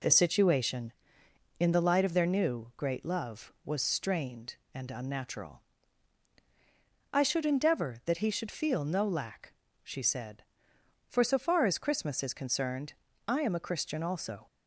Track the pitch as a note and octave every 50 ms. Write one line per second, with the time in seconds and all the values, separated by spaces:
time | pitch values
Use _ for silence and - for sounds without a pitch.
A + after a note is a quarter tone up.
0 | - D#3+ - - F3 E3+ - - G3+ F#3 D3+ C3+ A#2+ - - B2 A#2 A2+ - _
1 | _ _ _ _ _ _ _ _ _ _ _ _ F3 F3 E3 F3 E3+ E3+ F3 F#3
2 | F#3+ F#3 E3 F3+ E3+ F3 F#3 G3+ G3 C#3 B2 A#2 A2+ A#2+ _ - D3 C3+ C3 -
3 | - D#3 F3+ F3 C3 A#2+ A2 G2+ - - _ _ _ - D3+ C#3+ - - - -
4 | - G3 F#3+ E3 C#3+ B2+ B2 A2+ A2+ B2 - _ _ _ _ C3+ C3 B2 A#2+ A2+
5 | B2+ C3+ C#3 C3+ B2+ - - A2+ F#2+ D2 C#2+ - _ _ _ _ _ _ _ _
6 | _ _ _ _ _ _ _ - _ _ _ _ _ _ _ _ _ _ _ _
7 | _ _ - C#4+ C#4+ - - E4 D4 D4+ D4 C4 D4+ D#4 E4 A#3+ F3 C3 A2+ A#2
8 | _ - E3+ - G#3 A3 - - A#3 G#3 - - D4+ D#4 C4 D#3+ C#3+ D3 E3 F#3+
9 | G#3+ G#3 F#3 D3+ A#2+ A2 - - - - _ _ _ _ _ _ _ - - C#3
10 | B2 - - B2+ A#2 G#2+ G#2+ - _ _ _ _ _ _ _ _ _ _ _ _
11 | _ _ - B3 A#3+ - C4+ B3+ - - F4+ F4 C4+ G3 E3 - - C#4+ D4 -
12 | - D#3 C3+ - - C3 - - C3+ A#2+ - - C3+ B2+ B2+ C3 D3 D3 - _
13 | _ _ _ _ _ - A#3+ D4 D#4 A3 F3 E3+ - - F3+ D#3+ - - - D#3
14 | E3 E3+ F#3 E3 - - G#2+ G2 - _ _ _ _